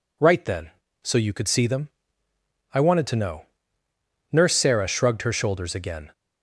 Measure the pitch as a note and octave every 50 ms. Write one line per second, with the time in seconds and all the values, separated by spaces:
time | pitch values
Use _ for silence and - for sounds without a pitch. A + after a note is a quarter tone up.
0 | _ _ _ _ C#3+ D#3+ F3+ E3+ _ - F#2+ E2 D#2+ D#2 _ _ _ _ _ _
1 | _ - - A#2+ A2 G#2+ G2+ - A2 - - - A#2+ A2+ C3 C3+ D3+ - _ _
2 | _ _ _ _ _ _ _ _ _ _ _ _ _ _ - C3+ D3 E3+ F3+ E3+
3 | C#3 - B2 A2+ G#2 F2+ D#2 D#2 - _ _ _ _ _ _ _ _ _ _ _
4 | _ _ _ _ _ _ - D#3 F3 E3+ - - - C#3+ B2 G#2+ G2 F#2 - -
5 | - B2 A#2 G#2 - A#2+ G#2 - - G#2+ G2 F#2 F2+ E2+ - G2 F2+ F#2 E2 D#2
6 | D2+ D2+ _ _ _ _ _ _